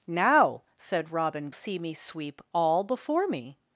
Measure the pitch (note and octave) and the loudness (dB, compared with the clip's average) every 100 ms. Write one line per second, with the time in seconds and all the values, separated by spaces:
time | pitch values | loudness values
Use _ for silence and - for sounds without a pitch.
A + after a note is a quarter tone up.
0 | - E3+ G#3+ D4+ E3 A#2 _ _ - F3 | -4 0 6 6 6 2 _ _ -4 -4
1 | D#3+ D#3+ D#3+ D3+ D3 - - F3+ E3 D3+ | -2 -2 -2 -2 -8 -10 -8 -6 -6 -8
2 | - D#3+ D3 - - F3 E3 E3+ G3+ B3+ | -10 -8 -10 -10 -4 0 4 2 0 -4
3 | - D#4 G4 D#3+ A#2+ C#3+ _ | 0 0 0 -4 -8 -18 _